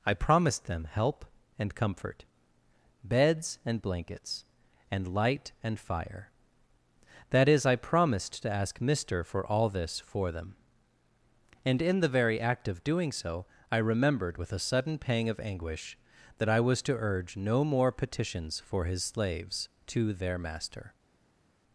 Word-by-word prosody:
I 105 Hz, -, +3 dB
promised 155 Hz, -, +4 dB
them 80 Hz, -2 st, -5 dB
help -, -, -1 dB, 0.3 s
and 100 Hz, -4 st, -3 dB
comfort, 100 Hz, -5 st, -4 dB, 0.8 s
beds 155 Hz, +6 st, +3 dB
and 115 Hz, -3 st, -1 dB
blankets, 90 Hz, -5 st, -6 dB, 0.4 s
and 95 Hz, -2 st, -3 dB
light 120 Hz, +7 st, +1 dB
and 110 Hz, -2 st, -3 dB
fire 110 Hz, -, -7 dB, 1.0 s
that 130 Hz, +2 st, +7 dB
is, 150 Hz, -3 st, +8 dB
I 130 Hz, -2 st, +6 dB
promised 165 Hz, -, +2 dB
to -, -, -2 dB
ask 100 Hz, +2 st, -3 dB
Mister 135 Hz, -, +1 dB
for 95 Hz, +1 st, -4 dB
all 110 Hz, +2 st, +3 dB
this 85 Hz, -4 st, -4 dB
for 95 Hz, -4 st, -3 dB
them; 85 Hz, +4 st, -11 dB, 1.1 s
and, 130 Hz, +1 st, +3 dB
in 185 Hz, +3 st, +3 dB
the 165 Hz, -, +5 dB
very 120 Hz, -4 st, +3 dB
act 120 Hz, +1 st, 0 dB
of 90 Hz, -5 st, -4 dB
doing 160 Hz, -1 st, 0 dB
so, 85 Hz, 0 st, -5 dB, 0.2 s
I 115 Hz, -, +3 dB
remembered 115 Hz, -, +2 dB
with 90 Hz, +2 st, -8 dB
a 95 Hz, -, -3 dB
sudden 130 Hz, -, 0 dB
pang 115 Hz, -3 st, 0 dB
of 110 Hz, -, -3 dB
anguish, 85 Hz, -7 st, -7 dB, 0.4 s
that 110 Hz, -, 0 dB
I 110 Hz, +1 st, +5 dB
was 125 Hz, +1 st, +3 dB
to 140 Hz, -3 st, +1 dB
urge 95 Hz, -5 st, -3 dB
no 110 Hz, +8 st, +2 dB
more 130 Hz, -4 st, +4 dB
petitions 90 Hz, -, -4 dB
for 95 Hz, -3 st, -3 dB
his 90 Hz, 0 st, -2 dB
slaves 95 Hz, -4 st, -3 dB, 0.2 s
to 110 Hz, -3 st, 0 dB
their 90 Hz, -1 st, -3 dB
master. 80 Hz, -2 st, -8 dB
110 Hz, 150 wpm, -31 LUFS, 90-130 Hz, 1.1 s, is